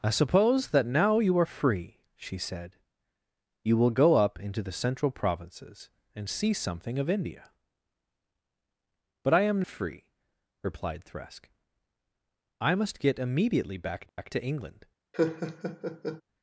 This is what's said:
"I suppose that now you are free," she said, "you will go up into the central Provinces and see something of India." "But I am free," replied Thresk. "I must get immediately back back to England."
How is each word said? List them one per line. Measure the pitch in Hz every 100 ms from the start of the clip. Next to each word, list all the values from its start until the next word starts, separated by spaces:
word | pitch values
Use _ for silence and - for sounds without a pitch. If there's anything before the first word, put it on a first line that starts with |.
"I | 110
suppose | - 139 185 220 262 -
that | 143
now | 117 135 208 214
you | 202 180
are | 165 -
free," | 139 98 85 _ _
she | _ - 92
said, | - 87 87 _ _ _ _ _ _ _ _ _
"you | 110 113
will | 120
go | 117 160
up | 135 104 -
into | 101 101
the | 95
central | - 123 131 143
Provinces | - 98 85 85 - 87 - - _ _
and | 110 107
see | - 214
something | 214 - 87 - 131
of | 139
India." | 208 113 - - _ _ _ _ _ _ _ _ _ _ _ _ _ _ _ _ _
"But | 135
I | 165
am | 208 202 185
free," | - 87 71 _ _ _ _ _ _
replied | 92 - 87 80 -
Thresk. | - 64 - _ _ _ _ _ _ _ _ _ _ _ _
"I | 120 185
must | 208 -
get | 139 127
immediately | 127 131 233 127 - 95
back | 87 87
back | - - -
to | 127
England." | 120 151 87 - - _ _ - 160 - 160 - 185 - 175 160 156 156 _ _